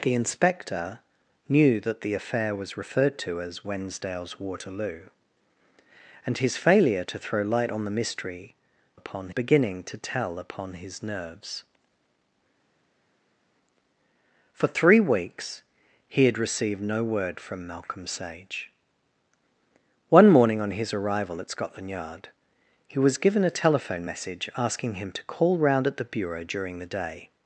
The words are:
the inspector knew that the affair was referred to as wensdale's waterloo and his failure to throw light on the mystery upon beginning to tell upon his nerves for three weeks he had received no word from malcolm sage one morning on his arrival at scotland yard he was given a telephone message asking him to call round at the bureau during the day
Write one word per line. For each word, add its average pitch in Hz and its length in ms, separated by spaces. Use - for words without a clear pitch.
the 127 140
inspector 117 840
knew 135 340
that 110 200
the 104 140
affair 110 400
was 98 220
referred 139 420
to 87 200
as 87 240
wensdale's 95 760
waterloo 95 720
and 127 140
his 127 180
failure 156 460
to - 160
throw 104 240
light 117 280
on 107 140
the 101 60
mystery 98 640
upon 95 360
beginning 117 560
to - 120
tell 98 420
upon 95 360
his 92 260
nerves 95 600
for - 140
three 202 340
weeks 113 640
he 135 180
had 110 140
received 104 420
no 107 220
word 98 360
from 90 280
malcolm 87 400
sage 90 640
one 196 200
morning 117 300
on 101 120
his 104 200
arrival 101 480
at - 120
scotland 95 400
yard 82 380
he - 100
was 135 200
given 202 260
a 175 80
telephone 98 560
message 87 500
asking 120 380
him 95 180
to - 120
call 175 340
round 139 280
at 139 120
the 120 80
bureau 85 400
during 92 320
the 90 80
day 87 460